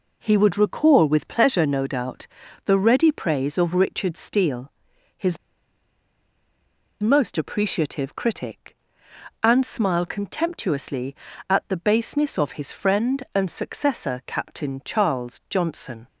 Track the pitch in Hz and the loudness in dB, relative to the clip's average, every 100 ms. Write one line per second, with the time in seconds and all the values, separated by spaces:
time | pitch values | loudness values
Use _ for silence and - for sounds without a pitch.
0 | _ _ - 208 202 196 208 - 311 269 | _ _ 0 4 4 4 0 4 6 6
1 | 151 151 - - 226 190 151 139 135 131 | 6 2 0 0 2 4 0 0 -2 -4
2 | 127 - - - - - - 196 208 247 | -6 -10 -18 -18 -20 -10 0 2 4 4
3 | 320 - 170 143 135 175 175 180 190 - | 4 2 -2 0 0 0 0 2 0 0
4 | 185 165 - 214 175 123 135 _ _ _ | -4 -6 -4 0 0 -2 -10 _ _ _
5 | _ _ 185 170 _ _ _ _ _ _ | _ _ -4 -4 _ _ _ _ _ _
6 | _ _ _ _ _ _ _ _ _ _ | _ _ _ _ _ _ _ _ _ _
7 | 214 285 - - - - 208 - 151 - | 2 2 2 -2 -2 -2 -2 0 -2 -2
8 | 139 - 233 - 120 - - _ _ _ | -6 -2 -2 -2 -8 -10 -20 _ _ _
9 | _ - - _ 226 247 262 - 202 175 | _ -20 -20 _ 2 2 0 0 0 0
10 | 175 - 202 - 339 339 190 139 - 131 | -2 -6 -6 -4 -4 -2 -2 -2 -2 -6
11 | 127 - - - - 196 _ 180 214 226 | -6 -10 -20 -20 -2 -2 _ -2 0 0
12 | - 294 294 - 147 - 143 - 196 202 | 0 -2 -2 0 -2 -4 -8 -2 0 2
13 | 240 269 - 196 190 - - - 285 240 | 0 -2 -2 -2 -2 -4 -8 -2 -2 -2
14 | - 127 - - - - 139 135 - - | -6 -6 -6 -8 -8 -8 -6 -6 -4 0
15 | 185 131 123 - _ 190 170 - - 113 | 2 0 -4 -12 _ -2 -2 -4 -10 -12
16 | 120 _ | -14 _